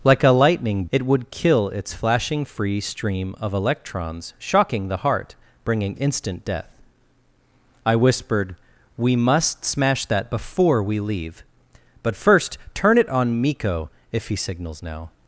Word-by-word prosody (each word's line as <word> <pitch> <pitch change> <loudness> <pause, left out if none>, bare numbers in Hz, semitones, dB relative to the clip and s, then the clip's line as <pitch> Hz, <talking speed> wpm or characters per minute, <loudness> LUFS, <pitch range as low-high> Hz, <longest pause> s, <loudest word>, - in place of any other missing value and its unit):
Like 135 +2 +6
a 135 - +9
lightning 125 - +3
it 135 - +2
would 130 -1 0
kill 135 - +2
its 100 -1 -7
flashing 120 - 0
free 100 -5 -3
stream 95 -2 -4
of 105 -2 -4
electrons 85 -4 -4
shocking 120 - +1
the 95 - -2
heart, - - -1 0.3
bringing 105 -4 -2
instant 125 -10 -3
death. - - -7 1.0
I 115 0 +4
whispered, 115 -6 +1 0.4
"We 125 +1 +2
must 130 +7 +2
smash 135 -2 +1
that 100 +4 -1
before 130 - +1
we 105 +1 -2
leave! 95 -6 -6 0.6
But - - -2
first - - +4 0.2
turn 215 +5 +5
it 235 - +5
on 120 -3 0
Miko, 100 - -2 0.2
if - - -4
he - - -3
signals 85 -5 -7
now." 80 -1 -11
110 Hz, 145 wpm, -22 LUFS, 95-130 Hz, 1.0 s, a